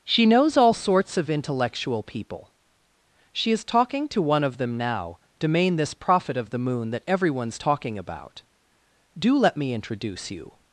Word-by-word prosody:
She 230 - +4
knows 270 +7 +6
all 235 -4 +8
sorts 195 -2 0
of 170 -5 -1
intellectual 130 -6 -3
people. - - -12 0.8
She 225 - 0
is 225 -1 0
talking 250 +6 +1
to 215 - 0
one 150 -2 +2
of 135 -3 -2
them 120 -3 -4
now; 110 -8 -5 0.2
domain 170 +3 +2
this 150 -3 -2
Prophet 180 -7 +1
of 120 -4 -5
the 125 - -5
Moon 120 -2 -3
that 120 - -6
everyone's 150 - -1
talking 145 -8 -2
about. 90 - -13 0.8
Do 245 - +3
let 190 - +3
me 135 -4 -3
introduce 110 -4 -8
you." - - -13
150 Hz, 170 wpm, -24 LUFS, 120-195 Hz, 0.8 s, all